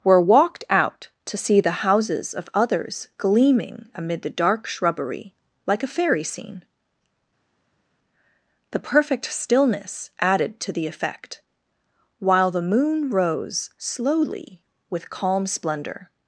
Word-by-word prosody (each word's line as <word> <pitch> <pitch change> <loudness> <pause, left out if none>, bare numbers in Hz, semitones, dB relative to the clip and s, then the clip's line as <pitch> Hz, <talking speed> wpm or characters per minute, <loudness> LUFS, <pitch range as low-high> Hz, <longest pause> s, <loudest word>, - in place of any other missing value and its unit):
Were 190 -1 +8
walked 285 - +5
out - - +1 0.2
to 205 - -6
see 205 0 +4
the 170 -2 -1
houses 210 +3 +1
of - - -9
others - - -1
gleaming 230 +2 +3
amid 170 -3 -6
the - - -5
dark 205 +6 +1
shrubbery 180 +3 -3 0.3
like 200 +5 0
a 270 - -4
fairy 340 - +1
scene. 190 +3 -9 2.1
The - - -2
perfect 295 -4 +1
stillness 240 -7 0
added 195 +4 +1
to 195 - -4
the 165 -2 -3
effect, 155 - -7 0.8
while 185 -2 +4
the 180 -1 -2
moon 280 - +1
rose 185 -7 -1
slowly 270 - -3 0.3
with 170 -2 -6
calm 190 0 -1
splendor. 160 -1 -5
200 Hz, 120 wpm, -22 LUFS, 180-240 Hz, 2.1 s, Were